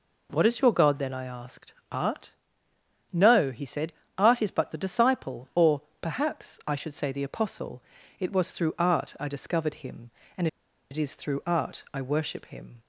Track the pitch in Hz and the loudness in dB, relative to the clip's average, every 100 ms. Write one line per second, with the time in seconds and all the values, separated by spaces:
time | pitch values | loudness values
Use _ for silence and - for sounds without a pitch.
0 | _ _ _ 143 202 233 254 180 151 139 | _ _ _ 2 2 4 2 6 4 4
1 | 135 131 127 123 120 - - _ _ 127 | -4 -4 -8 -10 -12 -16 -20 _ _ -4
2 | 170 285 - _ _ _ _ _ _ _ | -4 -4 -14 _ _ _ _ _ _ _
3 | _ 170 202 240 139 117 135 143 160 _ | _ 4 6 8 4 -4 -6 -4 -6 _
4 | _ - 208 247 208 - 151 151 - - | _ 4 4 4 0 0 -2 -4 -4 2
5 | 240 254 - 123 135 - 160 143 _ _ | 2 2 -4 -10 -4 4 4 4 _ _
6 | - 143 294 214 - - - 147 156 - | -6 -2 -4 -4 -14 -10 -6 -4 -4 -4
7 | 139 135 135 - 214 - 117 127 _ - | -4 -2 -6 -2 -4 -2 -10 -10 _ -20
8 | - _ 185 190 170 - 160 - 175 151 | -20 _ -2 0 -2 0 -2 0 2 2
9 | - - 147 139 - 165 151 - 131 127 | -2 -8 -6 -6 -2 0 0 -6 -12 -12
10 | 120 _ - - 170 _ _ _ _ 147 | -16 _ -18 -2 -2 _ _ _ _ -4
11 | 143 - - 139 - 170 123 - - 135 | -4 -4 -4 -4 0 0 0 -8 -8 -8
12 | 131 151 151 - - 117 117 120 | -2 -2 -2 -8 -12 -14 -14 -18